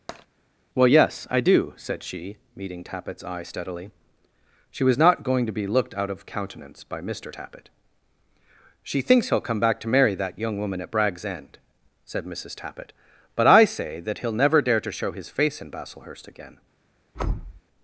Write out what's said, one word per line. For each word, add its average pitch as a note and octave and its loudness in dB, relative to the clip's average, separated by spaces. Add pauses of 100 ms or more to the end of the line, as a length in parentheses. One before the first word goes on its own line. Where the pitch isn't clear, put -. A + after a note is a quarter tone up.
(720)
"Well, B2+ 6
yes; C#3 4
I B2+ 2
do," A#2+ 4
said - -6
she, F#2 -10 (180)
meeting F2+ -8
Tappitt's F#2 -10
eye F2 -8
steadily. F2+ -8 (800)
She - -2
was B2+ 6
not D#3+ 4
going B2+ 0
to A2 -2
be G2+ -2
looked B2 0
out G2 -2
of F#2+ -8
countenance D#2 -8
by E2 -8
Mister G2 -6
Tappitt. - -14 (1120)
"She C#3 -2
thinks B3+ 6
he'll A2 4
come A2 -2
back A2+ 2
to - -6
marry A#2+ 4
that F2+ -4
young G#2+ -4
woman G2 -2
at E2+ -8
Bragg's G#2+ -2
End," E2+ -8 (460)
said F2 -6
Missus E2+ -10
Tappitt; - -12 (420)
"but A#2 2
I F#3+ 10
say E2 -4
that G2+ -6
he'll A#2 -4
never C#3 4
dare A#2 0
to G2 -6
show G2+ -4
his F#2 -12
face D3 -2
in D#2 -12
Baslehurst - -12
again." C2+ -18 (1200)